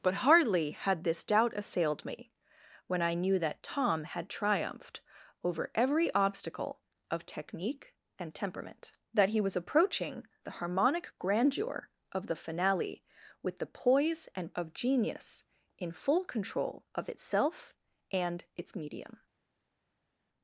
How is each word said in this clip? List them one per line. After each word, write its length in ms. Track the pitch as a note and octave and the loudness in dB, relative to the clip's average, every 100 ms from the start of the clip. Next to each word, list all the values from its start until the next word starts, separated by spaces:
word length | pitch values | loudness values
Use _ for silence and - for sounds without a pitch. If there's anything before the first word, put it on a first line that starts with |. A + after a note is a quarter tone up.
But 120 | F#3 | 0
hardly 560 | F#3 A#3 E4+ C4+ F3+ D3+ | 2 6 6 6 2 0
had 320 | - G3 F3 | -2 -2 0
this 200 | F3 E3 | 0 0
doubt 300 | - G#3 A#3 | 2 4 4
assailed 500 | - - - D#3 D3+ | 0 0 2 0 0
me 260 | - - - _ _ - - - _ | -6 -10 -14 _ _ -20 -20 -20 _
when 140 | F3+ | 0
I 120 | E3+ | 0
knew 240 | E3+ F#3 F#3+ | 2 2 2
that 240 | D#3+ - | 0 -4
Tom 420 | - - B3 D#3+ | -6 0 0 0
had 240 | D#3 E3+ - | -2 -8 -6
triumphed 720 | - G#3 F#3+ A#2 - - - _ - - _ | -2 0 0 -2 -6 -14 -16 _ -20 -20 _
over 280 | F3+ E3+ - | -2 -2 -2
every 360 | - C4 D4+ E4+ | 2 2 2 2
obstacle 680 | G3+ G3 G3+ - - - - _ _ _ | 2 2 0 -6 -4 -6 -6 _ _ _
of 160 | E3+ | -6
technique 680 | - - - D#3+ F#3+ C#4+ - _ _ _ | -4 -10 -10 -4 -4 -4 -14 _ _ _
and 160 | E3 | -10
temperament, 600 | - F#3+ - - - - - _ | -4 -6 -6 -12 -14 -20 -20 _
that 160 | A3 G3 | 2 4
he 120 | G#3+ | 4
was 140 | G3 | 2
approaching 720 | F#3 E3+ D4 G4 - D#3+ - - _ | 0 2 4 4 2 -4 -8 -14 _
the 140 | - - | -14 -6
harmonic 540 | F3 F3+ A#3 E4+ - _ | -2 2 2 2 -6 _
grandeur 720 | F3+ G#3 C4 - - - - _ _ | 0 4 4 2 -4 -4 -10 _ _
of 160 | F#3+ F#3 | -6 -4
the 80 | |
finale 680 | D#3+ - E3 F#3+ F#3+ G#2+ - _ - - - | -4 -4 0 2 2 -2 -6 _ -20 -20 -6
with 160 | F#3+ - | -6 -4
the 60 | |
poise 600 | - - B3 C4+ D#4 D#4+ - | -6 0 4 4 4 0 -4
and 180 | - E3+ - | -6 -6 -4
of 200 | E3 | -6
genius 720 | - B3 C4+ F#3+ - - - - _ _ _ | -2 0 2 0 -2 -4 -4 -6 _ _ _
in 140 | F3 | -8
full 320 | E3+ - E4 | -4 0 0
control 600 | F4+ A3+ F#3+ - A#2+ - _ | 0 -4 -4 -2 -4 -6 _
of 140 | - - | -6 -6
itself 680 | - - G3+ C#4 - - _ _ _ _ | -4 0 2 2 -2 -20 _ _ _ _
and 320 | F#3+ F3 F3 - - | -4 -2 -4 -8 -12
its 180 | F3 | -8
medium. 460 | - D3+ A2+ - - _ _ _ _ _ _ _ _ _ _ _ _ | -8 -8 -10 -12 -18 _ _ _ _ _ _ _ _ _ _ _ _